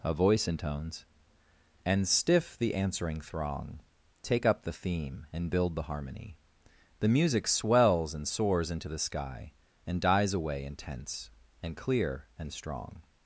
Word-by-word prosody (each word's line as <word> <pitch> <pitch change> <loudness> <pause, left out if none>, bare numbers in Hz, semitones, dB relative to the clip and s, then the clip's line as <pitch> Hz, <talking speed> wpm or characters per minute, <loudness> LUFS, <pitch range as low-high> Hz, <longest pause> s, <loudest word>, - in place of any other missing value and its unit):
A 80 - -1
voice 105 +6 +4
intones; 80 -2 -5 0.8
and 95 +1 +2
stiff 170 - +4
the 115 -3 0
answering 90 -5 -2
throng 75 -2 -7 0.4
Take 120 -1 +1
up 110 - +4
the 85 - -5
theme 80 -5 -6
and 85 +1 -5
build 90 -2 +1
the 80 - -3
harmony; 75 -3 -9 0.6
The 105 - +3
music 125 -1 +4
swells 110 -9 +5
and 75 -1 -6
soars 90 -3 +1
into 80 -2 -6
the 80 - -6
sky 70 -4 -5 0.3
And 90 0 -3
dies 95 +2 +4
away 75 -7 -3
intense, 70 -1 -9 0.3
and 80 -1 -8
clear 125 - -1
and 75 -3 -8
strong. - - -9
85 Hz, 145 wpm, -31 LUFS, 75-100 Hz, 0.8 s, swells